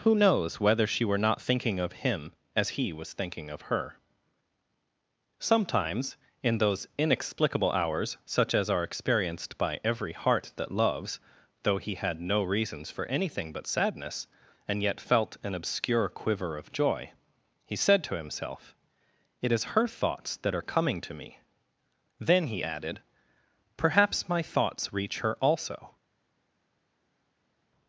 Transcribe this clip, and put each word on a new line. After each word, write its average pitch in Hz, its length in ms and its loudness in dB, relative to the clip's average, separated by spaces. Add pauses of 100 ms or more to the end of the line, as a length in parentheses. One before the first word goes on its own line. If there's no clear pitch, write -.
Who 226 120 6
knows 151 440 4
whether 107 280 6
she - 180 0
were 101 140 2
not 107 200 4
thinking 123 400 0
of 90 120 0
him 82 400 -2 (240)
as 104 140 2
he 117 220 -2
was 80 220 -8
thinking 85 380 -6
of 73 120 -8
her? 92 340 -2 (1400)
Sometimes, 127 800 0 (240)
in 117 160 2
those 104 300 2 (100)
inexplicable 143 760 2
hours 85 540 0
such - 300 0
as 101 120 2
are 92 160 0
experienced 90 760 -2
by 82 240 0
every 110 300 -2
heart - 420 0
that - 160 -6
loves, 95 480 -2 (420)
though 101 160 2
he 98 160 -4
had 87 260 -4
no 95 220 0
reasons 92 480 -2
for - 160 -6
anything 131 460 -4
but 80 160 -8
sadness - 580 -4 (420)
and 104 140 -2
yet 101 180 0
felt - 440 2
an 101 100 -2
obscure 104 560 0
quiver 95 480 -2
of 76 140 -12
joy, 95 400 -2 (520)
he - 120 -6
said 190 300 4
to 95 120 -4
himself: 73 580 -8 (640)
"It 120 120 0
is - 240 0
her 233 120 4
thoughts - 500 -4
that 92 180 0
are - 180 -4
coming 151 280 2
to - 120 -10
me!" 76 240 -14 (800)
Then 165 300 4
he 107 160 -4
added: 78 400 -6 (760)
"Perhaps 196 540 2
my 170 120 0
thoughts - 520 -2
reach 101 260 -2
her 110 220 0
also." - 480 0 (2000)